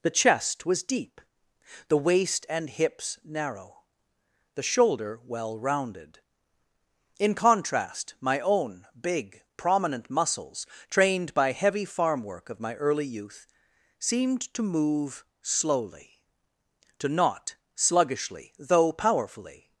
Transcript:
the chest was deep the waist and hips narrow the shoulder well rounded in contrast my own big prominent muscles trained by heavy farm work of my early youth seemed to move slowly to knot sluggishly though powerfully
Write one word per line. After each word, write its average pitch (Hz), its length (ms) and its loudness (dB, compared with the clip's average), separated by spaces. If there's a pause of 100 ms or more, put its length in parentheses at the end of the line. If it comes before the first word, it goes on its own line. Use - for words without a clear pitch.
the 170 60 0
chest - 560 2
was 175 160 0
deep - 400 -6 (680)
the 151 100 4
waist 175 520 2
and 160 200 -4
hips - 540 -2
narrow 143 600 -8 (720)
the 135 80 -6
shoulder 117 600 2
well 113 360 -8
rounded 113 600 -4 (1000)
in 208 160 2
contrast 165 840 0
my 131 200 0
own 127 480 -2 (120)
big 135 440 -4 (140)
prominent 170 520 0
muscles - 560 -2 (240)
trained 190 460 2
by 135 160 4
heavy 196 340 0
farm 160 380 0
work 92 260 -12
of 107 100 -10
my 113 160 -6
early 147 300 0
youth 107 400 -10 (540)
seemed 254 420 0 (140)
to 240 80 -2
move 151 600 -2 (200)
slowly 113 800 -4 (720)
to 139 100 -4
knot 147 500 0 (180)
sluggishly 170 840 0
though 165 340 4
powerfully 110 800 -2 (100)